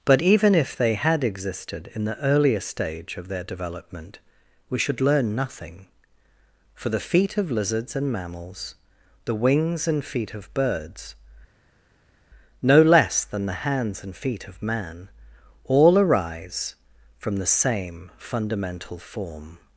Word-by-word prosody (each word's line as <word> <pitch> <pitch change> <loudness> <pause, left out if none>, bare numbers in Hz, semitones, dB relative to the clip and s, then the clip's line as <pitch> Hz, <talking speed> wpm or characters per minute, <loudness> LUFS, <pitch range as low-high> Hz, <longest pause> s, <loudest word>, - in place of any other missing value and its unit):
But 135 0 +6
even 205 +3 +6
if 155 -6 +1
they 115 -3 +2
had 155 +5 +1
existed 95 -4 -5
in 105 - -4
the 110 0 -4
earlier 140 -5 +3
stage 80 +1 -6
of 90 0 -10
their 95 -2 -5
development 90 -2 -10 0.5
we 125 - -3
should 140 -3 -1
learn 135 -6 +2
nothing, 95 -8 -7 0.9
for - - -6
the - - -1
feet 195 +4 +1
of 195 -8 -1
lizards 110 +2 -2
and 140 0 -1
mammals, 90 -2 -8 0.5
the - - -2
wings 155 +8 +1
and 150 -3 0
feet 120 -7 -5
of 105 -1 -12
birds, 95 - -3 1.5
no 140 +5 +9
less 160 0 +6
than 100 -1 -5
the 95 - -3
hands 125 -1 -3
and 95 -1 -11
feet 125 -8 -6
of 95 -2 -18
man, 100 -5 -6 0.6
all 155 +8 +7
arise 85 - 0 0.4
from 100 +8 -4
the 95 -1 -4
same 90 -7 +1
fundamental 100 -6 -5
form." 85 -3 -11
110 Hz, 140 wpm, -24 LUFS, 90-140 Hz, 1.5 s, no